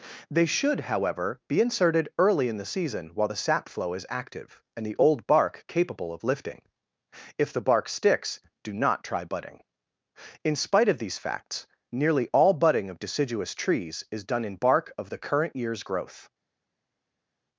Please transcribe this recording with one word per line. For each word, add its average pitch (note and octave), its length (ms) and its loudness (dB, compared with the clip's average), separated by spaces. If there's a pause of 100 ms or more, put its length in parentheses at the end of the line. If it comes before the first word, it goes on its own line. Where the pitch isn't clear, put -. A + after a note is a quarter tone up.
(300)
They E3 160 4
should, C#4 320 0
however, F#2+ 680 -2
be D#3 140 2
inserted E3 560 2
early E3+ 320 4
in A2 80 -2
the G2+ 80 -6
season G#2 440 -4
while G#2 180 0
the G#2 100 -4
sap - 320 0
flow F2+ 260 -4
is F#2 160 -6
active - 540 -12 (140)
and A2+ 80 -6
the G#2+ 100 -4
old C#3 320 4
bark C#3 400 2
capable G2+ 460 -2
of E2+ 100 -10
lifting; A#2+ 380 -4 (760)
if C#3+ 140 0
the - 80 -2
bark A2+ 300 2
sticks, - 500 0 (240)
do G#2+ 80 -8
not A2+ 320 0
try F2 220 -4
budding. E2+ 360 -8 (840)
In D3+ 100 2
spite G#3+ 320 4
of D#3 120 2
these G2 200 -6
facts, - 480 -8 (240)
nearly C#3 400 0
all E3 220 6
budding C3 360 2
of F2+ 100 -12
deciduous A#2 540 -4
trees F#2+ 560 -4
is G#2 140 -8
done A#2+ 220 -4
in G2 100 -8
bark C3 420 2
of G2+ 120 -10
the G2+ 80 -8
current D3+ 360 -2
year's A#2 300 -4
growth. - 480 -6 (1300)